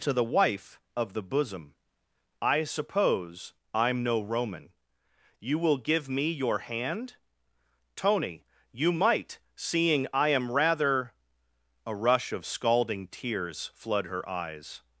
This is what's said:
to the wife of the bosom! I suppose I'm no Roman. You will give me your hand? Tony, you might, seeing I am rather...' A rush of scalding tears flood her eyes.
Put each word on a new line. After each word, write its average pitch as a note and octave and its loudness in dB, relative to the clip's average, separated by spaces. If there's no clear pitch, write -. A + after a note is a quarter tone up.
to C#3+ 0
the B2 4
wife B2 0
of A2+ -2
the G#2+ -2
bosom! F#2+ -4
I C#3+ 2
suppose C3 -2
I'm B2 2
no A#2+ 2
Roman. G#2 -4
You C#3 -2
will D#3+ 4
give C3+ -2
me C#3 0
your B2+ 0
hand? C#3+ -6
Tony, C#3 0
you D3 0
might, F3 2
seeing E3 2
I C#3+ 2
am B2+ 2
rather...' C#3 2
A A2 -4
rush A#2+ 2
of F#2+ -6
scalding A2+ 0
tears F#2 -6
flood G#2 -2
her F#2 -6
eyes. E2 -8